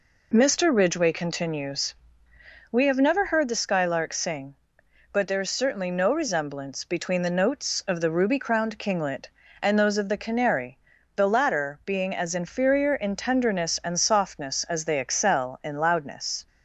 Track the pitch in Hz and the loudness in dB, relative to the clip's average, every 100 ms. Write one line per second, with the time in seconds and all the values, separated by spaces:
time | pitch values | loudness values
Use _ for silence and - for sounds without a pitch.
0 | _ _ _ 220 277 - 349 226 180 175 | _ _ _ 6 6 4 4 4 4 4
1 | 170 160 175 - 170 151 139 139 - - | 0 2 -6 -4 -4 -4 -6 -6 -6 -8
2 | - _ _ - - - - 233 277 262 | -20 _ _ -20 -20 -20 -2 2 2 4
3 | 277 349 381 320 269 226 - 190 180 165 | 4 4 2 0 0 -2 0 0 2 0
4 | 156 - 180 151 135 - _ _ _ _ | -2 -4 -4 -6 -10 -18 _ _ _ _
5 | _ 202 196 196 185 - 262 202 180 180 | _ -2 0 -2 -2 -2 -2 -2 -4 2
6 | 190 302 277 170 147 139 139 131 - 175 | 2 2 0 -2 -2 -8 -10 -12 -6 -6
7 | - 180 175 175 202 285 - - - 170 | -2 -2 0 2 0 0 -6 -6 -4 -2
8 | 165 165 202 277 - 226 220 220 208 180 | 0 2 0 0 0 -2 -2 -4 -4 -2
9 | 147 135 - _ _ - 196 208 208 208 | -2 -6 -12 _ _ -4 0 4 2 2
10 | 196 208 - 233 247 151 123 - _ _ | -2 -4 -2 0 2 2 -4 -14 _ _
11 | _ - 196 226 277 156 143 147 - 190 | _ 0 2 4 2 0 -2 -6 -6 -4
12 | 185 - 175 175 175 - 262 277 285 285 | -2 -4 -4 -4 -4 0 2 4 2 0
13 | 202 196 - 254 240 185 165 - 175 180 | -2 -4 0 2 2 0 -2 -4 -4 -2
14 | - 214 190 - 139 - - 165 160 147 | 2 2 2 -6 -6 -6 -4 -4 -2 -2
15 | 123 - 208 156 127 131 151 147 165 170 | -2 0 2 2 -2 -6 -8 -2 0 0
16 | 139 - - - - _ | -4 -10 -8 -10 -12 _